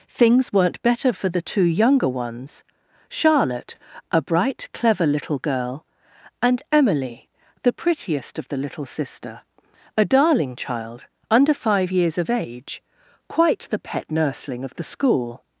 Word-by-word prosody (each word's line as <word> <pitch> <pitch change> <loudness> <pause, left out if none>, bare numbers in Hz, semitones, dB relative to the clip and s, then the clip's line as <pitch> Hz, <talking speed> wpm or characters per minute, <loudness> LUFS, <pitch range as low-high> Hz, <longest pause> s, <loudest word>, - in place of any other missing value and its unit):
Things 245 +2 +4
weren't 185 -3 +2
better 240 +1 +2
for 190 -1 -3
the 180 0 -2
two 190 +3 0
younger 220 - +4
ones, 125 +1 -7 0.5
Charlotte, 280 - +1 0.3
a 165 - +4
bright 180 +12 -1
clever 220 -7 +2
little 145 -1 -1
girl, 130 +1 -3 0.6
and 245 0 +3
Emily, 155 - +1 0.3
the 245 - +4
prettiest 190 - -2
of - - -8
the 140 - -5
little 140 +2 -6
sister," - - -8 0.6
a 215 - +5
darling 265 - +3
child, 120 0 -7 0.2
under 275 +7 +6
five 200 -8 0
years 175 -3 +1
of 175 - -1
age, 125 - -4 0.5
quite 330 0 +2
the - - -2
pet - - -7
nursling 140 -5 -2
of 135 - -8
the 170 - -6
school." 125 - -1
175 Hz, 140 wpm, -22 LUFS, -, 0.6 s, under